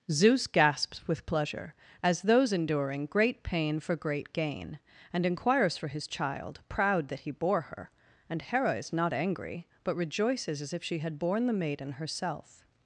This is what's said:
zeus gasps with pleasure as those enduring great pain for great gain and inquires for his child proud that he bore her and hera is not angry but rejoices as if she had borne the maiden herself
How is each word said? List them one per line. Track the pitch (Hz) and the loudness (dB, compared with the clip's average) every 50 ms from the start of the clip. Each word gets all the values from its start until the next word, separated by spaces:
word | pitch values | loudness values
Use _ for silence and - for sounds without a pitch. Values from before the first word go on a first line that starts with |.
| _ - | _ -2
zeus | 160 143 185 220 262 254 - | 2 6 8 8 8 6 0
gasps | - - 175 151 147 143 - - - - - - | 2 6 6 6 6 6 2 -6 -8 -8 -10 -4
with | - 165 - - | -4 -4 -2 -2
pleasure | - 170 156 151 - - - 175 170 - _ - - - - | -2 -2 -2 -2 -2 -6 -10 -10 -12 -14 _ -20 -20 -12 0
as | - 180 175 175 | 2 2 2 2
those | - 202 226 254 277 226 202 | 4 6 6 6 6 4 2
enduring | 175 160 151 156 143 139 135 139 139 147 | 0 2 2 2 0 0 -2 -2 -4 -6
great | 151 - 202 214 247 - - _ | -2 2 2 2 2 2 -4 _
pain | - 185 165 156 151 151 156 | -2 0 0 0 0 0 -2
for | - - 175 | -2 -2 -4
great | 151 - 156 147 147 - - - | -2 -2 -2 -2 -2 -4 -4 -4
gain | 170 160 151 135 - 92 - 156 - _ _ - - - - - | -2 -2 -2 -4 -6 -10 -10 -12 -14 _ _ -20 -20 -16 -6 -2
and | 175 175 | 0 0
inquires | 180 175 - - 240 262 277 220 170 - | 0 0 2 2 2 4 4 4 2 0
for | - - 147 | -2 -8 -6
his | 139 151 - | -6 -8 -8
child | - - - 160 139 139 - - - 151 - - _ | -8 -4 -4 -2 -2 -2 -6 -8 -10 -12 -14 -14 _
proud | - - 196 202 202 175 147 131 | -2 0 2 2 2 2 0 -2
that | 143 - | -8 -8
he | - 151 | -8 -10
bore | 135 _ 165 175 208 175 | -6 _ 0 2 2 0
her | - - - - - - _ _ _ _ _ _ _ _ | -2 -4 -12 -14 -14 -16 _ _ _ _ _ _ _ _
and | 165 160 | -8 -8
hera | - - - 254 269 196 131 | -6 -2 0 0 2 2 0
is | 101 131 - - | -2 -4 -4 -2
not | 165 170 170 139 | 0 0 0 0
angry | 123 160 196 170 - 95 80 98 175 - _ _ _ _ | 0 0 -2 -2 -4 -6 -8 -10 -10 -12 _ _ _ _
but | 190 165 | -4 -2
rejoices | 170 175 156 - - 208 240 269 247 - - 151 139 | -2 -2 -4 0 0 0 0 0 -2 -2 -6 -6 -6
as | 147 143 175 | -6 -6 -6
if | 170 - | -6 -4
she | - 175 165 | -4 -4 -2
had | 143 165 151 143 | -2 -4 -4 -2
borne | 175 170 190 226 247 | -2 0 0 2 2
the | 254 226 | 0 0
maiden | 196 170 147 143 - 139 139 135 | 0 0 -2 -2 -4 -6 -8 -8
herself | 131 160 151 - - 190 175 147 151 - - - - _ _ _ _ _ | -8 -8 -8 -6 -4 -4 -4 -4 -6 -10 -18 -20 -20 _ _ _ _ _